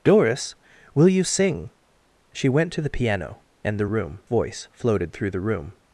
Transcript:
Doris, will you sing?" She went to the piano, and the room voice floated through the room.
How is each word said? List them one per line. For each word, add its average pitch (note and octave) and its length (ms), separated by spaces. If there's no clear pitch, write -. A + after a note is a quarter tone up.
Doris, D3+ 520
will D#3+ 140
you F#3 140
sing?" F3+ 460
She - 160
went D#3+ 240
to - 80
the D3 80
piano, G2+ 520
and G#2 160
the G#2 60
room F#2+ 380
voice F#2+ 480
floated F#2 400
through G2+ 180
the F#2 100
room. G2 340